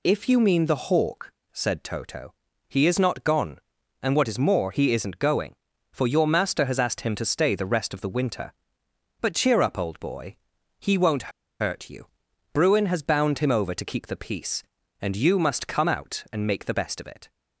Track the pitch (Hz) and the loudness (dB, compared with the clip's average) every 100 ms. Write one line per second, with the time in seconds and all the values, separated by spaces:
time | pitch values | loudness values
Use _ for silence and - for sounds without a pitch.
0 | 165 208 - 254 220 170 160 147 - 175 | 2 0 4 4 6 4 2 0 2 2
1 | 90 - - _ _ - 107 85 - 78 | 2 -4 -18 _ _ -6 -4 -4 -6 -8
2 | - 69 67 _ _ _ _ 139 156 175 | -8 -12 -14 _ _ _ _ 2 2 4
3 | 185 - - 156 85 69 _ _ _ _ | 2 2 0 0 -2 -8 _ _ _ _
4 | 131 139 120 107 151 180 95 - 143 117 | 0 2 2 0 2 2 0 0 2 2
5 | 104 87 143 131 71 - _ _ _ - | -2 -2 0 0 -4 -14 _ _ _ -2
6 | 127 147 156 165 190 - 131 127 123 - | 0 2 4 2 0 -2 0 0 -2 -2
7 | 117 104 113 - 151 98 95 113 - 101 | -4 -4 -4 0 0 0 0 -2 -2 -8
8 | 98 113 127 - - _ _ _ _ _ | -4 -2 -4 -6 -12 _ _ _ _ _
9 | _ _ 214 165 254 226 113 - 85 78 | _ _ -4 0 2 4 2 0 -6 -6
10 | 73 65 82 - _ _ _ _ - 196 | -10 -8 -12 -16 _ _ _ _ 0 2
11 | 175 143 - - _ _ 104 - - - | 4 2 -6 -18 _ _ -4 -4 -12 -16
12 | - _ _ _ _ 143 185 208 202 175 | -18 _ _ _ _ 2 4 4 2 -2
13 | 143 147 151 143 147 117 90 90 - 120 | 0 2 2 2 2 2 0 -4 -6 -8
14 | - 95 - 95 - - - _ _ _ | -6 -10 -6 -8 -6 -10 -10 _ _ _
15 | 101 98 143 196 160 - - - 165 107 | -4 0 2 2 0 -2 -6 -2 0 -2
16 | 71 - - 107 107 101 - 101 87 - | -6 -14 -8 -4 -2 -2 -2 -4 -4 -8
17 | - - - _ _ _ | -12 -16 -20 _ _ _